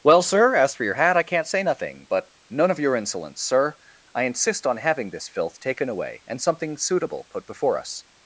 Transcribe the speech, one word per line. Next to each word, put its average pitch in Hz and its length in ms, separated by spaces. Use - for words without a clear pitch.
"Well, 160 180
sir, 226 340
as 135 200
for - 80
your 101 120
hat 175 220
I 170 60
can't 170 240
say 196 160
nothing, 71 460
but" 95 220
"None 160 220
of 156 80
your 139 160
insolence, 92 460
sir. 135 340
I 120 80
insist 120 440
on 120 120
having 139 320
this 85 180
filth 85 300
taken 131 300
away 76 380
and 131 140
something 156 360
suitable 165 540
put - 160
before 113 320
us. - 260